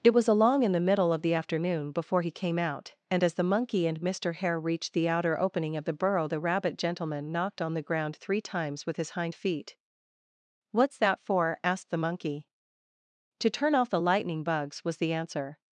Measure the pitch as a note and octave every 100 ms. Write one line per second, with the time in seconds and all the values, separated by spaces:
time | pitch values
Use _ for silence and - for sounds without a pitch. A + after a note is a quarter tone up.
0 | A#3 A#3 A3+ G#3+ A3+ C#4 A3+ F3 F3+ G3+
1 | E3+ D#3+ E3+ E3 - D#3+ F3 E3 D3 D3
2 | D#3+ F#3 E3+ - F3+ E3+ E3+ C#3+ - _
3 | _ F3+ F3 - F3+ G3+ B3 G3 E3 D#3
4 | F3 F#3+ F3 E3+ F#3 E3 D#3+ E3 - E3+
5 | E3 E3 E3+ D#3+ F#3+ F3+ D#3 D#3 D3+ D3
6 | F#3+ F#3+ D#3 D#3 E3+ F#3 F3+ - E3+ F3
7 | D#3+ D3 D3+ E3 F#3+ - E3 E3 D3 E3
8 | D3+ D3+ - G3+ - F#3 D3+ D3 - D#3+
9 | D#3 F3+ E3+ - F#3+ D#3 - - _ _
10 | _ _ _ _ _ _ _ G#3+ C#4 -
11 | G3+ - - F#3 E3 - F3 F#3 - E3
12 | E3 F3 D#3+ D3 - _ _ _ _ _
13 | _ _ _ _ A3+ - D4 C#4+ B3 F3
14 | F3 G3 - D#3 D#3 D#3+ C#3+ - E3+ E3
15 | D#3+ D#3+ E3 D3+ C#3 D3+ _